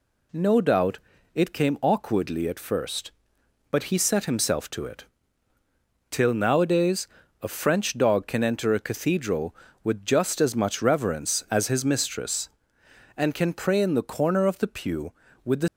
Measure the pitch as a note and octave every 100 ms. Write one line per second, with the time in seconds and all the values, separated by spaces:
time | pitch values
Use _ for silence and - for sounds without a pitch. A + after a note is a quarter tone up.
0 | _ _ _ D#3+ F#3+ A#3 D#3+ G2 F#2 -
1 | _ _ _ - E3+ - C#3+ C#3+ D3 G#3+
2 | - G#2 D#2+ E2 E2 F2+ - G2 B1 -
3 | - _ _ _ _ _ _ D3 - F#3
4 | - G#3 - A2+ - D#2 - - C2+ -
5 | - _ _ _ _ _ _ _ _ _
6 | _ - B2 A2+ G#2 D3 F3 E3+ F3 F#3
7 | - - _ _ - - C#3+ F3+ - A#2+
8 | B2 G#2 - A#2 A2+ A#2 A2+ G#2+ - A2
9 | D3+ F3+ A2+ E2 E2 - - _ A2+ G#2+
10 | G2 C#3 F#3 - D3 A2+ G2+ - A2+ D3+
11 | A2 D#2 D2 - - G#2+ G#2 C3 C3 C#3
12 | - - B1+ - - _ _ _ _ -
13 | - - D3+ - E3+ E3+ - G3 G3 C3+
14 | - - D3+ F#3+ F#3+ F#3+ G3 - G2+ D#2
15 | D#2+ _ _ _ A#2+ C#3 E3